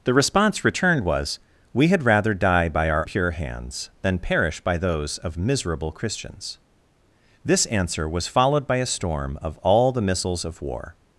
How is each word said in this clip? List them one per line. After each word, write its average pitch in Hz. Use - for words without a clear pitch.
The 127
response 196
returned 147
was, 73
"We 143
had 175
rather 107
die 90
by 80
our 78
pure 90
hands, 62
than 95
perish 117
by 90
those 80
of 80
miserable 85
Christians." -
This 185
answer 87
was 85
followed 135
by 127
a 127
storm 73
of 80
all 117
the 123
missiles 90
of 80
war. 64